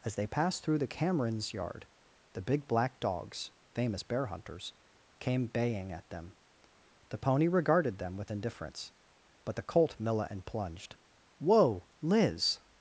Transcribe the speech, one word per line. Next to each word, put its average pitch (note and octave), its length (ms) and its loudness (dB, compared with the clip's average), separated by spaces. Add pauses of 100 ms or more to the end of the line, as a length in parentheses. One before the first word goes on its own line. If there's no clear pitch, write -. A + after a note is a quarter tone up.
As A2 120 -2
they G#2 120 -2
passed E3+ 360 -2
through D#3 160 2
the C3+ 80 0
Camerons' A#2 640 0
yard - 340 -6 (460)
the G2+ 100 -6
big C#3+ 260 0
black A#2 320 2
dogs, - 500 -4 (240)
famous A#2 280 -2
bear B2+ 240 -2
hunters, F2 460 -10 (460)
came B2+ 280 0
baying A2 460 -2
at E2+ 180 -10
them. F2 260 -10 (760)
The B2+ 80 -6
pony C#3 300 4
regarded D#3 500 4
them F#2 180 -6
with G#2 160 -6
indifference, G#2 600 -6 (520)
but A2+ 100 -4
the - 80 -6
colt - 360 2
milla A2 300 -2
and F#2+ 160 -10
plunged. F#2 520 -8 (420)
"Whoa, D3 480 4 (160)
Liz!" D#3 560 2 (220)